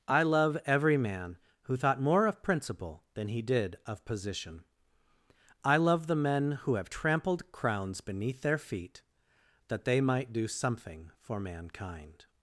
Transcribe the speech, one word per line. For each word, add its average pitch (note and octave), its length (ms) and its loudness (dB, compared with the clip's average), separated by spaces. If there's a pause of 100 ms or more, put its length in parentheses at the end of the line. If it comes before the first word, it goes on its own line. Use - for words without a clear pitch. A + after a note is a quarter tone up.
I C#3+ 160 4
love D#3 420 4
every C#3+ 320 4
man F#2 400 -2 (260)
who C3 140 -2
thought C3+ 240 2
more E3+ 240 4
of - 180 -2
principle F#2+ 600 -4 (120)
than G#2 140 -4
he A#2 140 -2
did A2 420 0
of G#2+ 220 -8
position. F#2 600 -8 (1000)
I C#3 120 4
love E3 300 4
the E3 80 0
men C#3+ 380 2 (100)
who C3 120 2
have F#2+ 180 -2
trampled D#3+ 600 -2
crowns G2 480 -2
beneath G#2+ 420 -6
their D3+ 160 0
feet F#2 440 -10 (680)
that A2 160 -4
they C3 160 4
might C3 320 0
do A2+ 160 0
something D#2+ 680 -6
for G#2+ 220 -6
mankind. E2 840 -10 (160)